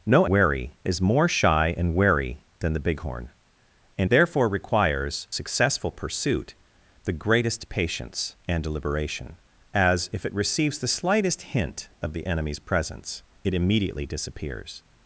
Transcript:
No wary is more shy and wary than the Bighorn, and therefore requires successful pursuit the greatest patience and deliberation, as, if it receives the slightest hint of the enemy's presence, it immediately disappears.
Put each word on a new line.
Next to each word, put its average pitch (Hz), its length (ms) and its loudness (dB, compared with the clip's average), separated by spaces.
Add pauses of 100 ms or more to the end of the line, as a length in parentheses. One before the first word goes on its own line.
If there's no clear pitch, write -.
No 131 240 6
wary 76 440 2 (120)
is 87 160 0
more 123 260 4
shy 82 500 4
and 85 180 0
wary 78 440 2 (200)
than 80 140 0
the 80 60 -2
Bighorn, 71 500 -4 (680)
and 95 120 2
therefore 131 400 4
requires 82 840 0
successful - 600 -2
pursuit - 640 -4 (520)
the 101 60 0
greatest 113 580 0
patience - 680 -6 (120)
and 82 140 0
deliberation, 76 760 -4 (380)
as, 90 380 2
if - 140 -8
it - 80 -6
receives 143 440 -2
the 123 100 -4
slightest 190 540 0
hint - 460 -4 (140)
of 80 100 -4
the 82 140 -6
enemy's 78 340 -2
presence, - 600 -4 (220)
it 92 100 2
immediately 90 520 0
disappears. - 760 -10 (240)